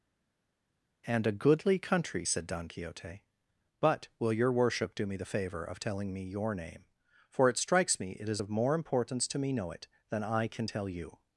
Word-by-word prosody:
"And 115 -1 +1
a 110 - +3
goodly 155 - +5
country," 165 - 0
said 85 0 +1
Don 85 -1 -6
Quixote; - - -11 0.6
"but - - +3
will 115 -1 +2
your 120 +4 +3
worship 120 -2 +2
do 110 - -2
me 100 -1 -5
the 95 -1 -8
favour 90 -6 -4
of 90 - -10
telling 100 -3 -4
me 95 0 -7
your 105 +3 -3
name, 85 -3 -10 0.4
for 130 -2 +5
it 125 - -2
strikes 180 +4 +5
me 95 - -7
it 105 +2 -10
is 110 0 -1
of 105 -1 -4
more 115 +7 +2
importance 125 -6 0
to - - -4
me 135 -1 -1
know 105 -10 -3
it - - -13 0.2
than 105 -1 -2
I 110 +1 0
can 115 -1 -5
tell 100 -2 -4
you." 90 -3 -9
110 Hz, 200 wpm, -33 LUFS, 95-125 Hz, 0.6 s, goodly